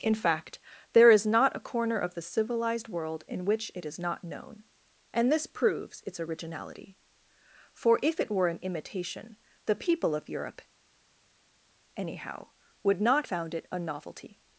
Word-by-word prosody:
In 220 -1 +2
fact, 165 -7 -1 0.3
there 230 0 +12
is 215 -1 +7
not 230 +5 +5
a - - -5
corner 230 -2 -1
of 180 -3 -3
the 170 - -6
civilized 230 +5 -2
world 160 -4 -5
in 180 - -6
which 220 +2 0
it 180 -3 -8
is 150 +2 -8
not 175 0 -4
known, 210 +5 -12 0.5
and 235 +3 +3
this 310 0 +2
proves - - -1
its 180 -3 -7
originality; 165 +3 -9 0.7
for 230 0 +4
if 315 +3 +1
it - - -2
were 185 -3 +3
an 170 -1 -3
imitation, 185 +5 -7 0.3
the 210 - +2
people 335 - 0
of 150 - -6
Europe, - - -7 1.3
anyhow, - - -8 0.3
would 200 -1 +2
not 260 +6 +4
found 170 - -5
it 165 - -6
a 180 - -4
novelty. 150 -4 -9
200 Hz, 160 wpm, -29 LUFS, 170-230 Hz, 1.3 s, there